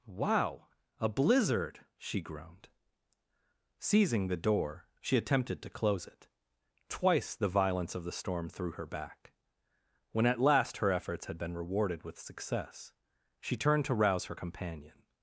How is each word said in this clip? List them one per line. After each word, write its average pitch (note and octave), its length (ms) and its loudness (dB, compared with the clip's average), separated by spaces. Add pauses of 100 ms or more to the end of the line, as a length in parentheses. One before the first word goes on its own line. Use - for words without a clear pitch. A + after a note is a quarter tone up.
"Wow! G#2 600 -2 (300)
A A2 80 2
blizzard!" C3+ 760 2 (100)
she - 260 -6
groaned. D#2+ 480 -12 (1080)
Seizing A#2+ 520 4
the F2+ 80 2
door, E2+ 500 0 (120)
she - 160 0
attempted B2+ 460 0
to - 80 -10
close G2+ 380 0
it. - 200 -20 (640)
Twice - 460 0
the G#2 120 0
violence F#2 460 2
of F2+ 100 -6
the E2+ 80 -4
storm E2+ 380 -4
threw F2+ 220 -6
her D#2+ 160 -8
back. - 460 -10 (760)
When A2+ 160 2
at B2 160 2
last C3+ 360 4
her G2+ 140 4
efforts F2 360 -2
had E2+ 100 -8
been E2+ 200 -4
rewarded F2+ 460 -2
with - 160 -12
success, - 760 -8 (460)
she - 160 -4
turned D3 300 2
to C3+ 80 0
rouse G2+ 320 4
her E2+ 100 -10
companion. E2 720 -8 (180)